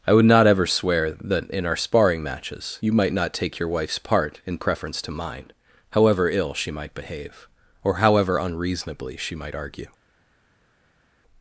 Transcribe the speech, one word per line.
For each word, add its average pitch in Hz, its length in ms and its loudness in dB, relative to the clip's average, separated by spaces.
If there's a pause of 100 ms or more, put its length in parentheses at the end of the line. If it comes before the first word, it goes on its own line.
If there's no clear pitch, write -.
I 95 60 4
would 113 120 8
not 113 220 8
ever 95 180 6
swear 82 460 -2
that 90 400 -4
in 92 120 -4
our 85 120 -2
sparring 92 480 2
matches, - 580 -10
you 110 140 0
might 98 200 2
not 87 200 -2
take - 240 -6
your 85 120 -4
wife's 82 280 -4
part 80 480 -2
in 90 140 -6
preference 80 440 -4
to - 80 -12
mine, 80 400 -10 (400)
however 104 380 4
ill 80 240 -2
she - 160 -6
might 76 240 -10
behave, - 540 -14 (360)
or 95 120 0
however 101 420 2
unreasonably 85 800 -6
she - 180 -10
might 73 200 -10
argue. 71 320 -10 (1500)